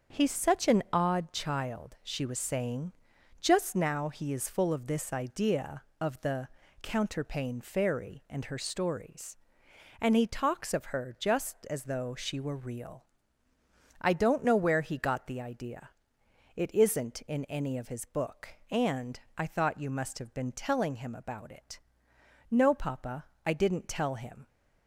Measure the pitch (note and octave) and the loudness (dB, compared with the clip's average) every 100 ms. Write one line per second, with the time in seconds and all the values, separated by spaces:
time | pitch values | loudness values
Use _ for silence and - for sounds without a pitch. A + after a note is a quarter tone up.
0 | _ - C#4+ - - F#4 - G#3+ - F3 | _ 2 2 4 2 4 6 4 4 2
1 | F3 F3+ E3 - D#3 C#3 B2+ A2+ D2+ - | 4 2 -2 -6 -2 -2 -2 -8 -14 -16
2 | - - C3 B2 - C3 B2 B2 E3+ - | -10 -4 -4 -4 -2 -2 -2 -4 -6 -12
3 | _ _ _ - - F#4 - F#3+ D#3 D3 | _ _ _ -4 4 4 4 0 2 0
4 | D3+ - D3 C3+ - - F3+ D3+ B2 D3+ | -4 -4 -4 -2 -2 0 0 0 -2 -4
5 | - C3 B2+ - G#3+ D#3 D2+ - _ _ | -4 -6 -4 -2 0 0 -2 -12 _ _
6 | D#3+ C3 C#3+ C3 C3 - - - - A3 | -6 -2 -4 -4 -6 -16 -20 -14 -4 0
7 | G#3+ - C#3+ D3 C3 B2 - F#3+ G3 C#3+ | 0 -2 -4 -2 -2 -4 -4 0 2 0
8 | G2 C3 _ C#3 - - - - F3+ C3+ | -6 -16 _ -8 -6 -6 -6 -2 -2 -2
9 | - - - - _ _ _ - - - | -8 -16 -16 -16 _ _ _ -20 -20 -2
10 | A3+ A3+ A3+ - C#4 F4 - D#3+ - C3+ | 4 4 4 2 0 0 -2 -4 -2 -6
11 | B2+ A#2+ G3 B3+ - - - D3 C3 C3 | -6 -4 0 2 0 -12 -8 -6 -4 -4
12 | B2+ C3 - C#3 C#3+ C#3 B2+ A#2+ A#2+ C3 | -4 -6 -6 -4 -4 -6 -8 -8 -10 -16
13 | _ _ _ _ _ _ _ _ _ - | _ _ _ _ _ _ _ _ _ 0
14 | F#3 E3+ G#3+ C#4+ B3 A3+ E3+ D#3+ D3+ D3 | 2 6 4 6 6 6 6 4 2 -2
15 | C#3 B2+ - B2+ A#2+ A#2+ A#2+ A#2+ - _ | 0 0 -2 -8 -8 -8 -10 -10 -16 _
16 | _ _ _ _ _ - F3 - A3 D3+ | _ _ _ _ _ -4 0 6 6 4
17 | A#2+ - - D3 - D3 C#3+ B2+ A#2 A#2+ | -4 -8 -6 -6 -4 -4 -2 -4 -6 -10
18 | - D3+ A#2+ - - - - A3 A#3+ C3 | -4 -2 -2 -6 -20 -20 -4 0 2 0
19 | B2 B2 - - D#3 - D#3 - C#3+ C3+ | -4 -10 -12 -6 -4 0 0 0 -4 -4
20 | C3 - A#2+ - B2+ - - C#4 F3 B2 | -4 -8 -10 -6 -6 -6 -2 0 0 -4
21 | B2+ A2+ - A2+ - - _ - _ _ | -8 -10 -10 -12 -12 -18 _ -20 _ _
22 | _ _ _ _ - A#3 C4+ C#4+ D#3 C3 | _ _ _ _ 0 6 6 4 -2 -4
23 | B2+ C3 - _ - D#3+ F#3+ F3+ - - | -6 -8 -10 _ -4 2 4 2 -2 -2
24 | C#3+ B2 B2 C3 C#3 _ _ _ | -2 -2 -10 -14 -20 _ _ _